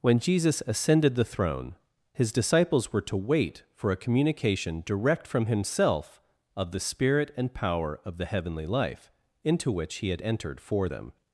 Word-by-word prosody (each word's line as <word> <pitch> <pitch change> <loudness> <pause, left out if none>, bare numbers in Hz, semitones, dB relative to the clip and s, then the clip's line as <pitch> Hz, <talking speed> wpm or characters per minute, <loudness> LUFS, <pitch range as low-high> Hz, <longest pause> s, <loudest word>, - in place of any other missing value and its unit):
When 120 -1 +6
Jesus 165 +3 +2
ascended 145 +5 +4
the 120 -1 +2
throne 65 -10 -3 0.4
His 120 -4 0
disciples 145 - +3
were 105 - +2
to 100 - -4
wait 140 +8 0
for 100 - -1
a 95 - -1
communication 120 - +1
direct 130 +11 +1
from 120 -4 0
Himself 105 -4 0 0.3
of 95 -3 -4
the 95 - -4
spirit 140 +9 +1
and 125 0 -3
power 80 -3 -2
of 90 -1 -10
the 90 - -4
heavenly 85 -6 -4
life - - -3 0.3
into 155 -3 +1
which 85 -4 -4
He 100 - -3
had 90 - -3
entered 110 0 -4
for 100 -3 -1
them. 90 - -7
110 Hz, 170 wpm, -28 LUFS, 95-140 Hz, 0.4 s, When